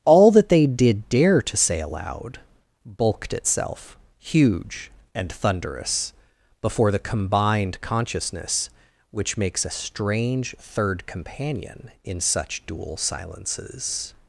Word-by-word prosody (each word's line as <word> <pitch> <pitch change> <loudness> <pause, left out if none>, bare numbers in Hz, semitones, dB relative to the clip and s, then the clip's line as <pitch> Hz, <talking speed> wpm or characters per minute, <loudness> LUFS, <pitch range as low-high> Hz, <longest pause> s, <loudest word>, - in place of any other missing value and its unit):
All 190 +8 +10
that 215 -3 +7
they 165 -4 +7
did 120 -5 +2
dare 155 +6 +5
to 105 - -4
say 85 -4 +4
aloud 80 -1 -9 0.5
bulked 110 0 -2
itself, - - -2 0.2
huge 130 - +1 0.2
and 90 -3 -6
thunderous, 95 -3 -2 0.5
before 110 -1 +2
the 100 - -1
combined 100 -2 0
consciousness 115 - -2 0.4
which - - -3
makes - - -1
a - - -7
strange 120 +5 -3
third 95 -4 -4
companion 135 - -9
in 95 -3 -8
such 85 - -1
dual - - -10
silences. - - -5
110 Hz, 115 wpm, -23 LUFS, 95-130 Hz, 0.5 s, All